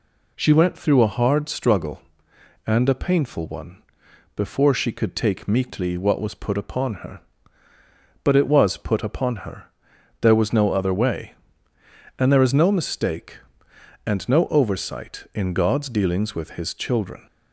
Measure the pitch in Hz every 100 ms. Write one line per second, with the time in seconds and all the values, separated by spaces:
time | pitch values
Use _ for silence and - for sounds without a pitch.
0 | _ _ _ - - 151 180 - - 139
1 | 107 113 123 147 147 - 123 98 78 67
2 | _ _ _ _ _ _ - 110 127 131
3 | - 180 139 - 82 82 82 92 _ _
4 | _ - _ - 101 - 143 131 123 -
5 | 104 - 113 92 - 117 127 - 90 90
6 | 98 - 104 - - 101 - 123 131 101
7 | 90 92 _ _ _ _ _ _ _ _
8 | _ _ 147 135 139 147 98 - - 110
9 | 107 - 127 110 95 - - _ _ _
10 | _ _ 113 110 107 113 104 92 95 92
11 | 123 85 85 _ _ _ _ _ _ -
12 | - - 131 139 131 139 180 202 - -
13 | 98 82 - - - _ _ - - _
14 | - 101 - 139 185 156 113 95 - 62
15 | - - - - 92 90 90 139 135 113
16 | 95 87 107 - 78 - 80 - - 120
17 | 90 - _ _ _